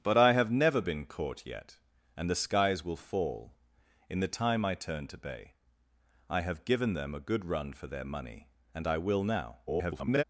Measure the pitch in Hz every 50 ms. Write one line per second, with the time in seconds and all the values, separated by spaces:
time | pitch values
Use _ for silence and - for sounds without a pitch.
0 | _ 104 107 117 123 123 120 127 120 107 117 131 147 160 143 127 90 87 80 76
1 | 71 - - - 78 69 60 - - 62 58 52 - - - _ _ _ _ _
2 | _ _ _ - 85 87 90 - - - - 101 98 98 98 85 80 87 82 -
3 | - - - 98 87 73 58 53 57 - - _ _ _ _ _ _ _ _ _
4 | _ _ - 92 95 90 - - 117 117 117 110 104 98 92 - - - 80 73
5 | 71 - - - - 69 65 55 50 - _ _ _ _ _ _ _ _ _ _
6 | _ _ _ _ _ - 80 90 87 90 85 78 - - 127 117 123 113 92 76
7 | 69 71 73 73 71 - 110 110 92 82 85 78 73 71 67 - - 69 67 69
8 | 65 67 71 71 65 60 57 - - - _ _ _ _ _ 82 80 82 80 80
9 | 85 101 101 98 98 104 113 95 62 58 58 - _ - 71 87 87 87 87 -
10 | 104 110 127 143 147